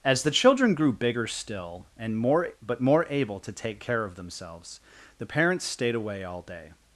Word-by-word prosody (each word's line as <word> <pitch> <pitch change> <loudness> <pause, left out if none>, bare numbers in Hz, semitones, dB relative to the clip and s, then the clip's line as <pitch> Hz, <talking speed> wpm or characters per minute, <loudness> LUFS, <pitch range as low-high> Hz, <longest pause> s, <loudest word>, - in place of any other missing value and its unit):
As 130 -1 +3
the 150 - +2
children 255 - +6
grew 155 -4 +2
bigger 120 +1 -2
still, 90 -4 -8
and 110 -1 -5
more 145 +9 +2 0.2
but 120 +2 -5
more 150 +6 +5
able 135 -9 -2
to 110 - -12
take 105 0 -8
care 120 -1 -2
of 100 -4 -10
themselves, 85 -2 -14 0.4
the - - -10
parents 170 +4 +2
stayed 120 -2 -1
away 105 -4 -5
all 90 -1 -10
day. - - -16
115 Hz, 190 wpm, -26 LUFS, 100-140 Hz, 0.4 s, children